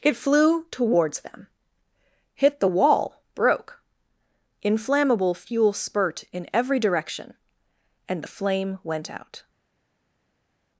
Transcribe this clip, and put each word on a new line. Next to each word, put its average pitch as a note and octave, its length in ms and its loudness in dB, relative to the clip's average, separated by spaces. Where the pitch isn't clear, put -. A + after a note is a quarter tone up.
It C#4+ 140 2
flew D#4 560 2
towards E3+ 500 0
them, - 280 -18
hit C#4+ 260 2
the F#3+ 80 2
wall G#3 540 2
broke, - 480 -2
inflammable A3 720 0
fuel A3 380 0
spurt - 600 -2
in F3+ 200 -8
every B3+ 260 0
direction F3+ 560 -2
and - 140 -4
the - 60 -14
flame F#3+ 580 -4
went D#3+ 260 -6
out. - 340 -16